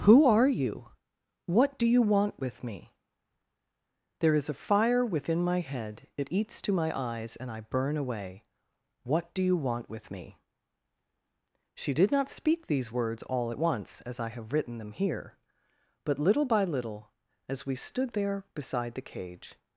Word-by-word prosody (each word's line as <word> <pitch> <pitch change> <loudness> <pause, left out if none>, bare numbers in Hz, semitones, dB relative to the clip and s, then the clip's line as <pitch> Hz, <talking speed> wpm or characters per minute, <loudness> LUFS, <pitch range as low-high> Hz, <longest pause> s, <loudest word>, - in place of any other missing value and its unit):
Who 240 +9 +11
are 240 0 +7
you? 135 - -1 0.6
What 265 +10 +4
do 235 - +2
you 240 +1 +6
want 205 -2 +3
with 130 -2 -6
me? 115 -5 -9 1.3
There 160 -1 +5
is 150 -1 +1
a 150 - -4
fire 235 +4 +4
within 165 - 0
my 180 0 +2
head, 120 -9 -7
it 140 -1 -2
eats 210 +4 -1
to 205 - 0
my 160 -5 0
eyes, 115 -3 -4
and 125 0 -8
I 110 - -7
burn 130 +7 -1
away. 110 -7 -5 0.6
What 165 +6 -1
do 185 - 0
you 185 -1 +4
want 120 -5 -3
with 110 0 -10
me?'" 95 -3 -11 1.4
She 140 - -2
did 185 - +4
not 275 -1 +2
speak 325 +1 0
these 130 -6 -1
words 115 -2 -2
all 120 -2 -2
at 120 - -6
once 155 -9 -1
as 125 0 -8
I 115 0 -2
have 115 +2 -10
written 120 -6 -1
them 105 -1 -9
here, 175 - -3 0.7
but 145 -1 -1
little 210 - +4
by 220 -5 +3
little, 115 - -4 0.4
as 135 0 -3
we 135 - -1
stood 250 - -2
there 200 -2 -2
beside 120 -5 -3
the 130 - -9
cage. 90 -1 -11
145 Hz, 175 wpm, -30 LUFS, 120-200 Hz, 1.4 s, Who